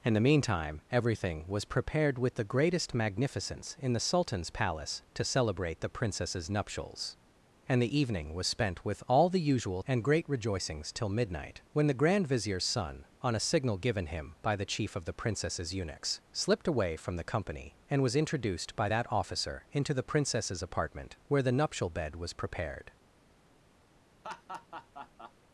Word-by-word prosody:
In 120 -3 +4
the 105 - +5
meantime, 110 - +4
everything 105 -10 +1
was 100 +1 -2
prepared 150 -4 +1
with 125 0 +1
the 120 -4 -4
greatest 160 +3 +3
magnificence 115 +4 -2
in 130 -6 0
the 115 - +1
sultan's 130 - +1
palace 80 -6 -2
to - - -2
celebrate 85 -3 +1
the - - -4
princess's 85 -4 -3
nuptials; 100 -2 -4 0.5
and 125 - +5
the 125 +5 +3
evening 95 - -1
was 90 +1 -1
spent 105 -8 0
with 105 -2 -4
all 155 +8 +8
the 190 +1 +2
usual 115 - +1
and 125 -4 +1
great 150 +1 +4
rejoicings 95 - -2
till 110 -4 -3
midnight, 95 - -3
when 150 0 +4
the 145 - +2
grand 180 +4 +5
vizier's 105 - 0
son, - - -1
on 125 -3 +1
a 105 - 0
signal 130 - +2
given 100 -2 0
him 80 -3 -8
by - - +2
the - - -5
chief - - -2
of - - -6
the - - -5
princess's 90 0 -3
eunuchs, 90 -7 -3
slipped - - +2
away 80 - +2
from 85 +3 -6
the 85 - -5
company, - - -5
and 140 -1 +3
was 130 +1 +2
introduced 130 - 0
by 105 -2 +1
that 110 +3 +1
officer - - -1
into 145 +1 0
the 130 -3 -1
princess's 120 - 0
apartment, 95 - -5
where 140 -1 +4
the 130 -1 +3
nuptial 150 -6 +1
bed 85 +1 -6
was 85 0 -6
prepared. - - -7
115 Hz, 165 wpm, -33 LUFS, 90-140 Hz, 0.5 s, all